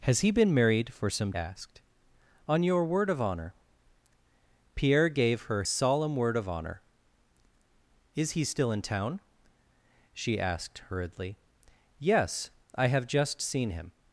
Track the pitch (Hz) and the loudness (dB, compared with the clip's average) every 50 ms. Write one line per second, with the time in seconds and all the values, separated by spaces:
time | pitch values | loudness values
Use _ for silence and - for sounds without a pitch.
0 | - - 127 - - 208 208 233 220 202 160 127 117 113 110 110 120 - - - | 2 2 2 4 2 2 4 6 4 6 6 6 6 6 4 2 0 -4 -6 -4
1 | - 101 - - 110 98 92 90 82 82 92 - - - _ - _ _ _ _ | -4 -4 -2 -2 -2 -2 -2 -4 -6 -6 -10 -14 -18 -20 _ -20 _ _ _ _
2 | _ _ _ _ _ _ _ _ _ - 151 165 175 180 180 175 170 160 175 196 | _ _ _ _ _ _ _ _ _ 0 0 2 2 2 2 2 2 2 0 0
3 | 208 190 180 135 117 101 90 82 80 82 - _ _ _ _ _ _ _ _ _ | 0 0 0 0 0 -2 -2 -4 -6 -10 -12 _ _ _ _ _ _ _ _ _
4 | _ _ _ _ _ _ _ _ _ _ _ _ _ _ _ - 147 139 139 147 | _ _ _ _ _ _ _ _ _ _ _ _ _ _ _ 0 2 2 4 4
5 | 165 170 147 139 123 117 117 107 - - 110 101 95 - - - 139 127 139 151 | 2 2 2 2 2 2 2 0 -2 -4 -4 -2 -2 -2 -2 0 2 2 2 2
6 | 156 151 147 131 120 117 113 117 101 95 87 82 80 82 85 - _ _ _ _ | 0 -2 -2 0 0 0 0 0 -2 -2 -6 -6 -6 -8 -10 -12 _ _ _ _
7 | _ _ _ _ _ _ _ _ _ _ _ _ _ _ _ _ _ _ _ _ | _ _ _ _ _ _ _ _ _ _ _ _ _ _ _ _ _ _ _ _
8 | _ _ _ 147 160 156 - 165 147 - - - 135 117 110 104 95 - 110 98 | _ _ _ -4 -4 -2 -2 -2 -2 -2 0 0 0 0 0 -2 -2 -4 -4 -2
9 | 98 120 170 196 _ _ _ _ _ _ _ _ _ _ _ _ _ _ _ _ | -2 -2 -4 -8 _ _ _ _ _ _ _ _ _ _ _ _ _ _ _ _
10 | _ _ _ - - 123 110 98 92 92 87 82 - - _ - - - 95 92 | _ _ _ -6 -2 -2 -2 0 0 -2 -2 -4 -8 -12 _ -18 -12 -8 -6 -6
11 | 90 85 - - 92 92 104 _ _ _ _ _ _ - _ _ _ _ _ _ | -6 -6 -8 -8 -10 -10 -10 _ _ _ _ _ _ -20 _ _ _ _ _ _
12 | 139 175 220 196 104 - - - - - _ _ _ _ - - 131 123 139 135 | 0 2 2 2 2 0 -4 -10 -10 -12 _ _ _ _ -2 0 2 2 2 0
13 | 123 120 - 143 143 143 - - - - - 135 123 110 87 82 80 90 _ _ | 0 0 0 0 0 0 -4 -8 -8 -4 -2 -2 -2 -2 -4 -6 -10 -14 _ _
14 | _ _ | _ _